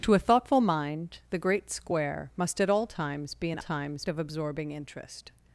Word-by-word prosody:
To 215 - +7
a - - +7
thoughtful 245 +6 +6
mind 160 -4 -1
the 185 - -1
Great 190 +3 +1
Square 150 -5 -2
must 180 0 -1
at 195 0 +4
all 210 +3 +3
times 145 -6 -5
be 170 -1 -3
an 160 - -4
times 145 -3 -5
of 165 -2 -2
absorbing 155 -1 -4
interest. 145 -2 -12
160 Hz, 185 wpm, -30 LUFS, 150-190 Hz, -, To